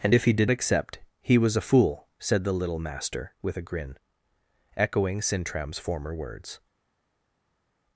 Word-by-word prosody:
"And 105 +3 +6
if 120 - +6
he 120 - +6
did 110 +2 +3
accept, 125 -1 +1 0.2
he 125 - +6
was 115 -1 +3
a 110 - +2
fool," 125 - +4
said 100 -3 0
the 100 - 0
little 90 -3 -2
Master, 75 -4 -6
with - - -4
a 90 - -5
grin, 80 -6 -8 0.8
echoing 100 0 +1
Sintram's 85 -7 -3
former 80 -2 -6
words. 80 -2 -10
95 Hz, 150 wpm, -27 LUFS, 80-110 Hz, 0.8 s, And